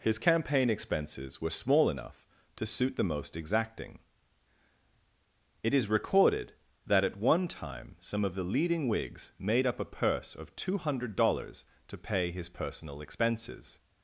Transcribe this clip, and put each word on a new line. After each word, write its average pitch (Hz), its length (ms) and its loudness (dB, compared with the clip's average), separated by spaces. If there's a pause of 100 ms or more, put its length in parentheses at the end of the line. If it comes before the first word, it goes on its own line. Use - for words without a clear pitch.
His 110 160 2
campaign 143 540 2
expenses 73 680 -4
were 80 100 0
small 139 360 4
enough 62 380 -4 (300)
to - 100 -4
suit 127 300 2
the 120 80 0
most 76 320 -2
exacting. 80 640 -4 (1600)
It 117 120 2
is 120 160 2
recorded 107 640 2 (340)
that 98 160 6
at 95 140 -2
one 156 320 2
time 62 500 -10
some 104 240 -2
of 95 100 0
the 92 120 -2
leading 156 420 0
Whigs 80 500 -2
made 113 300 2
up 120 100 -2
a 104 60 -4
purse - 520 -2
of - 200 -12
two 190 220 -2
hundred 123 400 -4
dollars 71 480 0 (240)
to 95 80 -8
pay 90 340 -2
his 87 160 -6
personal 73 540 -6
expenses. 110 760 -4 (240)